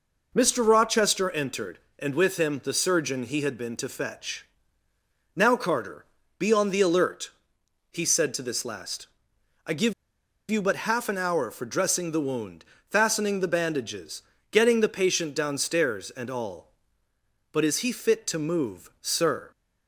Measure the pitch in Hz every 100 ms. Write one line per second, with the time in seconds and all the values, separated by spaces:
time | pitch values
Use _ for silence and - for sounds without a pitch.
0 | _ _ _ 202 254 - 220 220 220 226
1 | 208 - 185 156 135 - 101 82 _ _
2 | 143 139 185 185 151 139 - 123 185 175
3 | 139 131 117 147 143 117 117 117 131 -
4 | 127 - - - - _ _ _ _ _
5 | _ _ _ - 226 254 185 143 101 76
6 | _ _ _ _ 196 214 208 190 185 180
7 | 131 - - _ _ _ _ _ _ -
8 | 165 - 147 - 123 110 123 101 87 -
9 | - _ _ _ _ _ - 160 226 196
10 | _ _ _ _ - 214 190 - 208 233
11 | 233 196 180 170 113 - 120 135 185 -
12 | 175 160 135 131 101 82 - _ _ 202
13 | 220 214 208 196 180 170 165 147 107 104
14 | 82 - _ _ _ 202 233 233 214 190
15 | 185 - 160 139 147 143 - 170 143 101
16 | - - 120 127 110 85 _ _ _ _
17 | _ _ _ _ _ 156 151 147 247 -
18 | - 220 - 165 151 175 123 90 - _
19 | - - 165 120 - _ _ _